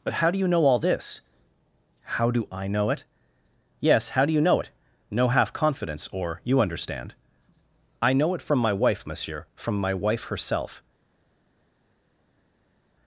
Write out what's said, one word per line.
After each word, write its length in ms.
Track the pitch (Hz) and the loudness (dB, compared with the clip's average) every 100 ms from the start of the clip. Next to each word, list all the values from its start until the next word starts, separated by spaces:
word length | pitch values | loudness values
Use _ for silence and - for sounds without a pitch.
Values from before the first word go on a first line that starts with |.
"But 120 | - | -4
how 160 | 110 165 | 0 0
do 60 | 190 | 0
you 80 | 185 | 2
know 180 | 170 | 4
all 140 | 147 120 | 4 4
this?" 420 | 170 151 - - _ _ _ _ _ _ _ _ - - | 2 -2 -4 -8 _ _ _ _ _ _ _ _ -8 0
"How 140 | 120 | 0
do 160 | 120 - | 0 -4
I 160 | 95 98 | -6 -2
know 220 | 104 104 | 0 0
it?" 160 | 139 - _ _ _ _ _ _ _ | -2 -8 _ _ _ _ _ _ _
"Yes, 300 | 151 123 - | 2 2 2
how 160 | 131 | 0
do 80 | 143 | 2
you 80 | 156 | 2
know 180 | 165 123 | 2 2
it? 140 | - _ _ _ _ | -2 _ _ _ _
No 160 | 107 123 | 0 2
half 260 | 131 113 | 2 0
confidence, 540 | - 156 143 92 76 - | 0 -2 0 -6 -6 -6
or, 280 | 95 87 82 | -4 -4 -4
you 160 | 117 131 | 0 2
understand!" 540 | 98 85 - 67 62 - _ _ _ _ _ _ _ _ | 2 0 -6 -6 -8 -16 _ _ _ _ _ _ _ _
"I 120 | 123 | 2
know 200 | 135 160 | 2 2
it 80 | 185 | -2
from 180 | - 139 | 0 2
my 140 | 113 | 2
wife, 320 | 101 120 101 | 2 2 0
monsieur, 420 | - 78 - 76 - - | -6 -6 -6 -8 -12 -8
from 200 | - 104 | -4 0
my 160 | 95 | 0
wife 340 | 95 101 113 - | 0 -2 -2 -4
herself." 580 | 95 - 90 65 - _ _ _ _ _ _ _ _ _ _ _ _ _ _ _ _ _ _ _ _ _ _ | -4 -2 -2 -4 -12 _ _ _ _ _ _ _ _ _ _ _ _ _ _ _ _ _ _ _ _ _ _